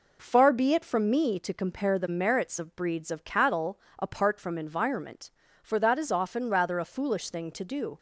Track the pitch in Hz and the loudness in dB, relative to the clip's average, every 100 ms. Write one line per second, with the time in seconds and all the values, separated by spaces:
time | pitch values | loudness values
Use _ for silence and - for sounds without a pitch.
0 | _ _ - 240 269 240 262 330 - 233 | _ _ 2 6 6 6 2 2 2 0
1 | 208 269 302 185 - 180 185 - 196 190 | 2 2 0 -2 -6 -4 -4 -2 0 0
2 | 175 175 190 247 185 - 165 - 175 165 | 0 0 2 0 -2 -6 -12 -4 -4 -4
3 | 160 160 - 202 262 175 165 202 _ - | -6 -8 -2 0 2 0 -4 -8 _ -8
4 | - - 202 202 180 170 156 165 240 233 | -8 0 0 0 -6 -6 -6 -4 -2 -2
5 | 139 - - _ _ _ - 220 220 254 | -8 -14 -20 _ _ _ -4 2 2 2
6 | 302 180 185 240 240 190 175 180 170 - | 0 -2 -2 -4 0 0 2 -2 -4 -4
7 | 285 196 - 170 165 - 185 277 233 160 | -2 -2 -4 -8 -8 -8 -8 -6 -6 -8